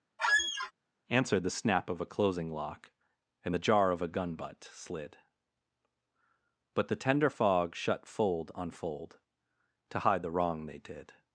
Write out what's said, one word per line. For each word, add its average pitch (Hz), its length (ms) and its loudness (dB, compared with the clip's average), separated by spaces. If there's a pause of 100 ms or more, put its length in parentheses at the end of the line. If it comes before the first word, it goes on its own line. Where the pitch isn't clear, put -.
(1080)
Answered 113 360 2
the 90 80 -2
snap 92 400 0
of 87 100 -4
a 85 60 -4
closing 90 440 0
lock 76 400 -8 (540)
and 85 100 -2
the 87 60 0
jar 101 320 4
of 87 120 -2
a 87 60 -2
gun 87 280 -4
butt 76 260 -12 (100)
slid, - 440 -10 (1600)
But 120 120 0
the 107 100 -2
tender 143 320 2
fog 90 460 2
shut - 320 -2
fold 87 480 -2
on 90 160 -6
fold 80 480 -8 (720)
to - 100 -4
hide 98 220 4
the 87 100 -4
wrong 85 360 0
they 73 120 -12
did. 76 360 -16 (200)